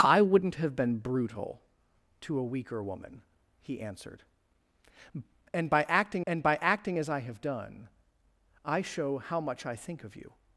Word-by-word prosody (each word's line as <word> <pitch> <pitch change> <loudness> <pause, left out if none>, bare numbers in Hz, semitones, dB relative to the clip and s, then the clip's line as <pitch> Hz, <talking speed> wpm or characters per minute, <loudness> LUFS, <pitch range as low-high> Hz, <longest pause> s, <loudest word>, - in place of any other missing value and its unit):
"I 210 - +9
wouldn't 190 -3 +6
have 155 -4 -2
been 120 -3 +1
brutal 115 -3 -4 0.6
to 150 -5 -3
a - - -1
weaker 120 -2 -5
woman," 100 -2 -10 0.4
he - - -9
answered. 105 -4 -12 1.3
"And 165 -2 -1
by 150 0 +6
acting 190 +2 +2
and 170 -3 -1
by 150 0 +5
acting 185 +2 +2
as 155 0 -1
I 145 -2 0
have 120 -5 -11
done, 130 -8 -7 0.8
I 185 - +1
show 140 -7 -3
how 170 +3 -3
much 160 0 -5
I 120 -2 -5
think 150 - -11
of 110 - -15
you." - - -18
150 Hz, 165 wpm, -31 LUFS, 120-170 Hz, 1.3 s, I